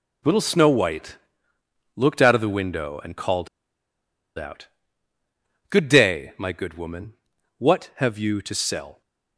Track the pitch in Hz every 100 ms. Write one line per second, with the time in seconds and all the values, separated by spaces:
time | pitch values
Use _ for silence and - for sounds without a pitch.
0 | _ _ 139 208 - 170 151 127 87 78
1 | - - _ _ _ _ _ _ _ -
2 | 135 - 127 117 107 101 95 85 73 73
3 | 85 85 - 92 82 _ _ _ _ _
4 | _ _ _ - 73 - - _ _ _
5 | _ _ _ _ _ _ _ 202 143 143
6 | 104 80 67 - 95 87 92 82 82 85
7 | 107 _ _ _ _ _ 127 180 - -
8 | 127 104 107 104 - 101 - 85 71 -
9 | _ _ _